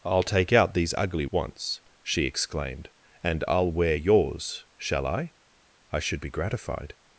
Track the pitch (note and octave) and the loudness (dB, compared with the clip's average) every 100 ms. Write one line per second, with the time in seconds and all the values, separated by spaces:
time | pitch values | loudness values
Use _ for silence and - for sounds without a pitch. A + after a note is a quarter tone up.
0 | F2+ F#2 F2+ G2 F2+ A#2 F2+ F2+ E2+ - | 2 2 4 2 6 4 4 2 0 0
1 | G2 E2 C#2 F2+ C2 - - - _ _ | -2 -2 -2 -2 -4 -8 -10 -10 _ _
2 | - - C2+ - - D#2+ C#2 B1+ - _ | -4 -2 0 -2 -4 -4 -6 -10 -16 _
3 | _ _ E2+ E2+ - F2+ F2+ E2 E2+ D#2 | _ _ -2 -2 0 2 2 2 2 2
4 | E2 G#2+ D#2+ - - - - _ - C#2 | 6 4 4 -4 -10 -12 -16 _ -4 -2
5 | C2+ G2 E3 _ _ _ _ _ _ D#2 | -2 -4 -6 _ _ _ _ _ _ -6
6 | - D2 D2 - - - - C2 - - | -4 -6 -6 -6 -4 -4 -6 -8 -10 -18
7 | _ | _